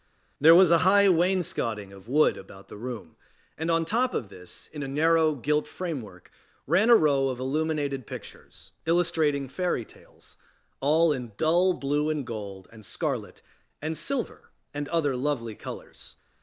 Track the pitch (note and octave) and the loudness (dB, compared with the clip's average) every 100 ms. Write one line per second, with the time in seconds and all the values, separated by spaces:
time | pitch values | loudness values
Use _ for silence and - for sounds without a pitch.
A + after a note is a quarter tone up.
0 | _ _ _ _ D3+ E3 F3+ E3+ E3 G3+ | _ _ _ _ 6 8 6 4 4 4
1 | G3+ E3 F3+ F#3+ E3+ - A#2+ G#2+ G2 G2 | 4 4 2 0 0 0 -2 -4 -8 -12
2 | G2+ C#3+ C#3 G2 F#2+ G2 F#2 G#2 B2 A2+ | -2 4 4 2 -12 -14 -12 -8 -6 -6
3 | E2+ _ _ _ _ - E3 E3 E3 A3+ | -10 _ _ _ _ -6 -2 0 0 0
4 | B3+ D#3 G#2 F#2 F#2 - - D3+ C3+ C#3 | 0 -2 -6 -12 -8 -8 -8 -6 -4 0
5 | E3 E3 D#3+ C#3+ A#2 D3+ D3+ - F3+ D3 | 2 4 2 0 0 0 0 -6 -4 -4
6 | G#2+ F2+ - _ _ _ - F3 A3+ A3+ | -6 -12 -20 _ _ _ 0 2 6 6
7 | D#3 C#3 C3+ B2 C3 D3+ D#3+ D#3 C#3+ C3+ | 6 4 0 0 -2 0 0 0 -2 -4
8 | - B2+ - E2 C#2 - - _ - F3 | -6 -8 -8 -14 -16 -16 -16 _ 0 2
9 | F3 - D3+ C#3+ C3+ - F3+ C#3+ A2 G2+ | 2 2 0 0 -6 -4 -2 -2 -4 -14
10 | E2+ - - - _ _ _ _ C#3 D#3+ | -20 -16 -16 -16 _ _ _ _ 0 2
11 | E3+ C3+ A#2+ G#2 D#3 E3+ F#3 D3+ C#3 D3 | 2 0 -4 -2 2 4 2 0 0 0
12 | D3+ D#3 A#2+ A2 G2+ F#2+ F#2 A2+ G#2 - | 0 -2 -4 -6 -6 -10 -14 -12 -8 -2
13 | D#3 B2 G2 - _ _ _ _ D#3 D#3 | 0 -2 -6 -16 _ _ _ _ -4 -4
14 | - C#4 A2 E2 _ _ _ C#3+ C#3+ E3+ | 0 -2 -2 -10 _ _ _ -8 -2 0
15 | D3 B2+ C#3+ C3 A#2 G#2+ C3 G#2+ D#2 - | 0 0 0 -2 -4 -8 -8 -8 -10 -14
16 | - - _ _ | -16 -16 _ _